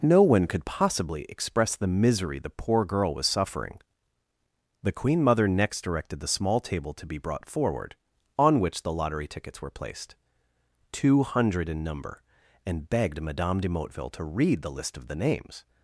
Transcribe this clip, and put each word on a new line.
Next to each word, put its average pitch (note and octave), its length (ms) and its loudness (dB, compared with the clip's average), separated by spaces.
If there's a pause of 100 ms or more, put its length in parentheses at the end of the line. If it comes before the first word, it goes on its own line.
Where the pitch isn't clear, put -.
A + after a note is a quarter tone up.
No E3+ 200 8
one G#2+ 240 6
could F2 180 -4
possibly E2 640 -2
express - 460 -2
the G2+ 120 -2
misery F#2 520 2
the D2+ 100 -10
poor A2+ 360 0
girl F#2+ 280 0
was - 140 -4
suffering. A#1+ 540 -4 (1000)
The G2+ 120 -2
queen D#3 280 2
mother A2+ 280 6
next G2 320 2
directed D#2+ 420 -6
the E2+ 80 -6
small G2+ 320 0
table D2+ 320 -6
to - 140 -14
be D#2 100 -8
brought D2 320 -8
forward, D#2+ 480 -4 (420)
on D3 220 6
which F2 220 -2
the E2+ 100 -4
lottery D#2 340 -2
tickets - 360 -14
were C#2 100 -10
placed, - 460 -14 (760)
two C#3 320 4
hundred F#2+ 460 0
in D#2 160 -4
number, D2+ 380 -8 (420)
and D#2+ 240 -6
begged F#2 320 -2
Madame F2 400 -2
de F#2 80 -2
Motteville C#2+ 420 -6
to - 140 -10
read A#2 380 0
the C#2+ 80 -6
list - 260 -10
of B1+ 100 -14
the D2 80 -8
names. - 500 -4 (180)